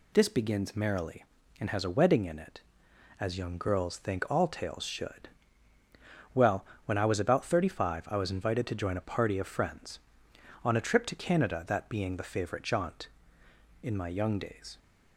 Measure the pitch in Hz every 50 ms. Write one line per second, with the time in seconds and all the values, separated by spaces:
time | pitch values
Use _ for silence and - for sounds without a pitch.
0 | _ _ _ 208 214 214 - 135 110 107 107 101 98 - - 107 104 107 101 92
1 | 82 78 - - - _ _ _ _ _ _ - 110 98 - 98 90 92 90 123
2 | 170 185 175 120 98 85 78 78 78 - _ - _ _ _ _ _ _ _ -
3 | - - - - 107 95 87 95 92 87 87 87 - 107 104 95 90 87 - -
4 | - - 95 92 - - 135 156 185 165 - - - 80 - - - - - -
5 | - - - - - - - _ _ _ _ _ _ _ _ _ _ _ - _
6 | - - - - - - - 127 123 110 95 95 - - - - _ - 107 101
7 | 107 110 110 101 98 - 123 - - - 175 175 185 185 - - 98 87 82 82
8 | - - 107 101 95 90 95 95 95 110 113 120 117 - 117 104 107 95 90 90
9 | - - - - 117 107 101 95 92 - - - 104 85 76 - - - - -
10 | _ _ - - - - - - - - - - - 123 113 113 - - - 247
11 | - - 175 - - - 180 165 131 95 90 82 87 - 104 92 - - 107 104
12 | 95 90 92 90 - - - 107 87 - - - - - 123 104 90 78 - -
13 | - - - - - - - - - - - - - _ - - - 123 107 98
14 | 87 85 90 98 107 110 104 95 - - - - - - - - _ _ _ _
15 | _ _ _